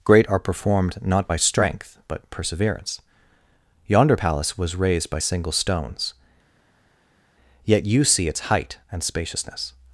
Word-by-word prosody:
Great 110 +1 +7
are 95 -1 +2
performed 95 0 -1
not 95 -1 0
by 85 - -2
strength, - - +1
but - - -11
perseverance; 105 -1 -4 0.9
yonder - - +6
palace 75 +2 -1
was 90 0 -4
raised 90 -3 0
by 80 - -6
single 85 0 -2
stones, - - -2 1.5
yet 105 -1 +3
you 125 +8 +3
see 95 -10 +5
its 75 - -3
height - - -2
and 90 -1 -7
spaciousness. 80 -5 -5
90 Hz, 135 wpm, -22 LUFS, 85-100 Hz, 1.5 s, Great